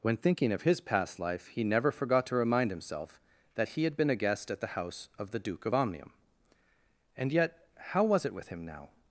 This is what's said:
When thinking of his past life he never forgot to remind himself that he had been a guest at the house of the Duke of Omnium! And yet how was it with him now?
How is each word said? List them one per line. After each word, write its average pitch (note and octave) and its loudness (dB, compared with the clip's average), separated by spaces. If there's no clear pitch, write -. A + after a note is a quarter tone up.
When A2+ 2
thinking E3 4
of G2 -2
his E3+ 2
past F#2+ -2
life F2 -4
he - -4
never A#2 4
forgot B2+ 2
to B2 -4
remind A#2+ 2
himself D#2 -10
that A2 0
he D#3 -4
had D#3 -2
been D3+ 2
a C3 2
guest G#2 0
at G2+ -4
the A2 -4
house - -8
of G2+ -8
the A#2 -4
Duke F#2 -6
of A2 0
Omnium! A2 -2
And C3 -2
yet E3 0
how - 0
was G#3 4
it - -2
with F#2 -12
him E2+ -8
now? D2+ -12